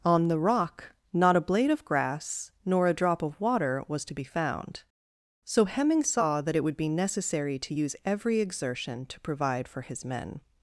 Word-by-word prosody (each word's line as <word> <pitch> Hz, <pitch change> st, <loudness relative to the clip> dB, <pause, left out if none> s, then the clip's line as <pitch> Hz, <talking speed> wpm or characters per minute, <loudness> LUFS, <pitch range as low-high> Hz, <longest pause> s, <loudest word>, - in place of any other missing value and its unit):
On 170 Hz, -1 st, +5 dB
the 165 Hz, -1 st, +2 dB
rock 190 Hz, 0 st, 0 dB, 0.2 s
not 180 Hz, 0 st, +6 dB
a 175 Hz, -, +6 dB
blade 200 Hz, -, +2 dB
of 305 Hz, 0 st, +1 dB
grass 145 Hz, 0 st, -2 dB
nor 185 Hz, -1 st, +4 dB
a 175 Hz, -, +5 dB
drop 170 Hz, 0 st, +1 dB
of 150 Hz, -2 st, -4 dB
water 145 Hz, -, +1 dB
was 150 Hz, -1 st, -4 dB
to 160 Hz, -, -11 dB
be 140 Hz, -, -6 dB
found, 160 Hz, +4 st, -4 dB, 0.6 s
so 225 Hz, -3 st, +4 dB
Hemming 295 Hz, +9 st, +2 dB
saw 230 Hz, -, +2 dB
that 160 Hz, +2 st, -2 dB
it 155 Hz, -, +3 dB
would 155 Hz, -2 st, -1 dB
be 155 Hz, -1 st, -1 dB
necessary 165 Hz, -5 st, -1 dB
to 140 Hz, +4 st, -6 dB
use 150 Hz, -2 st, -2 dB
every 220 Hz, +3 st, +1 dB
exertion 130 Hz, -, -4 dB
to -, -, -12 dB
provide 135 Hz, -5 st, -2 dB
for 130 Hz, -, -10 dB
his 130 Hz, -1 st, -10 dB
men. 125 Hz, -1 st, -7 dB
165 Hz, 190 wpm, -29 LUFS, 145-195 Hz, 0.6 s, not